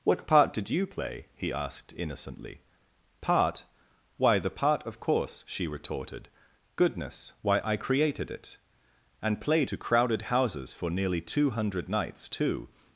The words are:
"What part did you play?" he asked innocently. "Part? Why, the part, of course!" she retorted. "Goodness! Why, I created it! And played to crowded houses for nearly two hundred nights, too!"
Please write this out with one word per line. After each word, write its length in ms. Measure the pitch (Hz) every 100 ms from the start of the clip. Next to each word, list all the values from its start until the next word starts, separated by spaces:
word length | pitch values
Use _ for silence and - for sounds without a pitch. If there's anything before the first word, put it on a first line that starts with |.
"What 220 | - 170
part 260 | - 156 90
did 200 | - 98
you 160 | 151 190
play?" 400 | - 64 60 -
he 180 | - 87
asked 400 | 65 71 - -
innocently. 680 | - 80 67 - - 53 - _ _ _ _ _ _
"Part? 440 | - 160 82 - - _ _ _ _ -
Why, 220 | 127 104
the 100 | 90
part, 320 | - 143 151
of 180 | 117 101
course!" 440 | - 131 69 -
she 220 | - - 85
retorted. 600 | 73 - 73 69 58 - _ _ _ _
"Goodness! 580 | - 180 104 71 - - _
Why, 180 | 101 101
I 140 | 107 107
created 540 | - 131 156 - 82
it! 260 | - - - _ _ _ _ _ _
And 180 | 107 107
played 300 | - 160 147
to 100 | 92
crowded 460 | - 120 123 107
houses 500 | 104 123 123 73 65
for 180 | - 85
nearly 300 | 90 95 87
two 300 | - 143 147
hundred 360 | 110 107 95 80
nights, 400 | 104 78 - -
too!" 400 | - 151 69 57 _ _